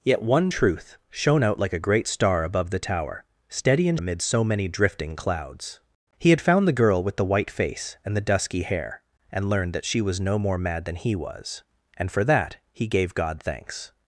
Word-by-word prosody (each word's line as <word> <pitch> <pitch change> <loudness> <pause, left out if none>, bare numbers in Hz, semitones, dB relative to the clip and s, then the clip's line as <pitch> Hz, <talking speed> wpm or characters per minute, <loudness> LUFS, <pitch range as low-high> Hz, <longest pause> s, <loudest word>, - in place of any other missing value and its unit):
Yet 130 -3 +3
one 135 +11 +4
truth 180 - 0
shone 145 -1 +3
out 105 0 +1
like 95 -2 -1
a 85 - -2
great 105 +5 +2
star 90 -4 +2
above 90 +1 -2
the 95 - -2
tower, - - -5 0.3
steady 135 +7 +3
and 170 -1 +1
amid 90 - -4
so 115 +5 +2
many 105 -3 0
drifting 85 -4 -1
clouds. 75 -8 -6 0.4
He 170 - +6
had 165 - +6
found 185 +2 +5
the 170 - +5
girl 110 -8 +4
with 100 +1 -4
the 100 - +1
white 100 +2 +1
face - - -4
and 100 +2 -4
the 105 - 0
dusky 95 -3 0
hair, - - -5 0.3
and 100 +1 -3
learned 95 -4 0
that - - -5
she 115 - +1
was 95 -3 -2
no 100 +2 0
more 100 -3 -1
mad 85 -2 -4
than 85 - -6
he 110 +5 -2
was; 90 - -9 0.3
and - - -4
for - - 0
that - - +2 0.2
he 115 - -4
gave 95 -3 0
God 80 -2 -3
thanks. - - -8
100 Hz, 210 wpm, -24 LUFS, 90-115 Hz, 0.4 s, He